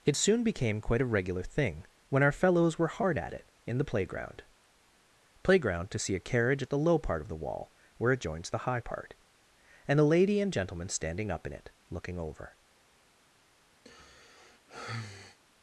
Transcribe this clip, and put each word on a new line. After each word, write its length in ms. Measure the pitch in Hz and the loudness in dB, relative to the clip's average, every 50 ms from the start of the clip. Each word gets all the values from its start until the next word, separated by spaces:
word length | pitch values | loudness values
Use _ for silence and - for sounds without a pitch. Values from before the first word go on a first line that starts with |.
| _ | _
It 140 | - 143 | 2 2
soon 280 | - - 196 214 240 233 | 2 4 4 4 4 2
became 360 | 226 - - 127 110 104 107 | 0 0 2 0 0 0 0
quite 220 | - - 117 120 | 0 2 2 2
a 100 | 135 123 | 2 2
regular 320 | 110 101 92 92 90 90 92 | 2 2 2 0 -4 -4 -6
thing 420 | - - - 143 101 73 78 - - _ _ _ | -4 -2 0 0 0 -2 -6 -14 -18 _ _ _
when 160 | _ 135 135 143 | _ 2 4 4
our 80 | 143 | 4
fellows 460 | 143 - - 185 175 170 170 165 160 | 4 4 4 4 6 6 4 2 2
were 100 | - 165 | 0 -2
hard 300 | 156 - - 226 190 156 | -2 0 -2 0 0 0
at 160 | 101 76 - - | -2 -4 -6 -10
it 160 | - - _ _ _ _ | -12 -14 _ _ _ _
in 120 | - 113 | -4 -2
the 60 | 131 143 | -2 -2
playground 600 | - - 107 92 - - - 60 - - - - _ _ _ _ _ _ _ _ _ _ _ _ _ _ _ _ _ _ _ | 0 0 -2 -2 -2 -4 -10 -10 -10 -14 -18 -20 _ _ _ _ _ _ _ _ _ _ _ _ _ _ _ _ _ _ _
playground, 480 | _ - 190 190 139 104 87 85 87 - | _ 4 4 4 4 0 -2 -2 -6 -6
to 80 | - | -6
see 160 | 107 - - 98 | -6 -2 -2 -4
a 60 | 87 | -4
carriage 420 | - - - 120 117 123 143 139 | -2 0 0 2 2 2 0 0
at 80 | 135 - | -2 -4
the 80 | 143 | -2
low 200 | 143 151 170 170 | 0 4 4 4
part 240 | 151 - - 85 80 | 4 2 -2 -4 -4
of 60 | - | -4
the 80 | - 82 | -8 -8
wall 380 | 80 78 65 50 50 - - _ _ _ _ _ | -8 -6 -6 -6 -6 -8 -12 _ _ _ _ _
where 140 | _ 110 120 | _ 2 2
it 80 | 131 127 | 2 2
joins 300 | - 82 78 80 90 - | -2 -6 -6 -6 -6 -6
the 160 | - 110 - | -6 -4 -4
high 140 | 127 127 | -4 -4
part, 380 | 120 - - - - - - - _ _ _ _ _ _ _ _ _ _ _ - - _ | -4 -6 -8 -10 -10 -10 -14 -20 _ _ _ _ _ _ _ _ _ _ _ -20 -12 _
and 120 | - 143 147 | 2 4 6
a 40 | 151 | 6
lady 380 | 147 160 175 190 196 208 202 | 6 6 6 4 4 4 0
and 100 | 202 196 | 0 0
gentleman 380 | - 104 92 - - 85 85 92 | 0 -2 -4 -4 -6 -8 -6 -6
standing 420 | - - - 80 85 90 107 104 | -6 -4 -4 -4 -4 -4 -2 -4
up 160 | 87 78 - | -4 -4 -6
in 60 | 73 69 | -10 -10
it, 180 | - - - _ _ _ _ | -10 -16 -20 _ _ _ _
looking 300 | - 85 - - 87 87 | -10 -8 -8 -8 -8 -6
over. 380 | 82 78 73 - - - - _ _ _ _ _ _ _ _ _ _ _ _ _ _ _ _ _ _ _ _ _ _ _ _ _ _ - - - - - - - - - - - - - - _ _ _ - - - - 113 113 110 104 101 98 98 - - _ _ _ _ _ | -6 -8 -8 -12 -16 -18 -18 _ _ _ _ _ _ _ _ _ _ _ _ _ _ _ _ _ _ _ _ _ _ _ _ _ _ -20 -20 -20 -20 -20 -20 -20 -20 -20 -20 -20 -20 -20 -20 _ _ _ -16 -14 -10 -8 -8 -8 -10 -10 -14 -18 -20 -20 -20 _ _ _ _ _